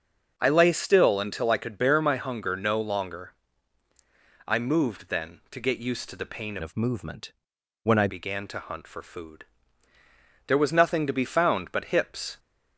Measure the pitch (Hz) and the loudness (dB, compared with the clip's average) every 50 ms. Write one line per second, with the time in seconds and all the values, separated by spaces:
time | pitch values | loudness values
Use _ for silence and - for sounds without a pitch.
0 | _ _ _ _ _ _ _ _ - 135 147 165 170 175 165 - - - 196 190 | _ _ _ _ _ _ _ _ 0 4 6 6 6 6 4 0 2 4 6 8
1 | 170 120 101 98 101 104 95 - 127 113 113 107 - 117 104 - 123 131 147 156 | 8 6 6 2 -2 -4 -4 -2 2 2 2 0 0 -8 -4 0 2 4 4 4
2 | 156 151 135 120 - 131 123 113 90 92 92 95 98 110 107 110 110 107 101 101 | 2 0 0 0 -4 -6 -6 -4 -4 -4 -4 -2 -2 0 0 0 -2 -2 -2 -4
3 | 95 90 87 87 92 - _ _ _ _ _ _ _ _ _ _ _ _ _ _ | -4 -6 -10 -14 -14 -18 _ _ _ _ _ _ _ _ _ _ _ _ _ _
4 | _ _ _ _ _ _ _ _ - - 110 117 120 123 147 170 151 120 101 - | _ _ _ _ _ _ _ _ -6 -4 -4 -2 0 0 2 2 2 0 -2 -8
5 | - _ - 85 80 82 87 - _ _ - - - 127 123 - 117 123 123 - | -8 _ -4 -4 -4 -6 -14 -20 _ _ -14 -4 -2 -2 -2 -2 -4 -6 -6 -6
6 | - - - 90 - - - - 110 107 104 95 82 78 _ 110 110 123 123 101 | -8 -12 -10 -10 -10 -10 -8 -10 -10 -8 -8 -8 -10 -6 _ -2 -2 -2 -2 -4
7 | - 76 - - - - _ _ _ _ _ _ _ _ _ _ _ 110 113 107 | -8 -12 -12 -12 -16 -18 _ _ _ _ _ _ _ _ _ _ _ 2 4 4
8 | 101 98 95 85 - 95 98 101 101 98 - 104 - - 85 80 80 - - 85 | 4 2 0 -6 -8 -8 -8 -8 -8 -8 -10 -12 -10 -10 -12 -12 -12 -14 -16 -16
9 | - - - 87 82 80 78 - - _ _ _ _ _ _ _ _ _ _ _ | -16 -12 -14 -12 -12 -12 -16 -20 -20 _ _ _ _ _ _ _ _ _ _ _
10 | _ _ _ _ _ _ _ _ _ - 127 143 151 131 160 165 170 165 - 160 | _ _ _ _ _ _ _ _ _ 0 2 2 2 2 4 4 4 4 4 -2
11 | 156 135 120 131 127 - - 165 175 170 113 95 90 - - 101 - - - 165 | -2 0 -2 -2 -4 0 0 2 2 2 0 0 -4 -4 -6 -6 -4 0 -2 -2
12 | - _ - - - - - _ _ _ _ _ _ _ _ | -2 _ -10 -12 -12 -12 -12 _ _ _ _ _ _ _ _